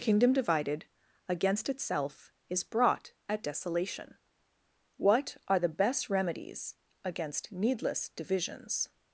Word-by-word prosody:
kingdom 240 +2 +6
divided 160 - +1 0.4
against 195 +6 +1
itself 145 - -3 0.2
is 180 0 +1
brought 240 +1 +2 0.2
at 215 0 -1
desolation." 170 +5 -3 0.8
What 230 +8 +4
are 190 -1 +4
the 175 - +3
best 195 - +1
remedies 190 -4 -2 0.3
against 165 0 -3
needless 220 +6 0
divisions? 190 -3 -1
190 Hz, 105 wpm, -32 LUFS, 170-220 Hz, 0.8 s, kingdom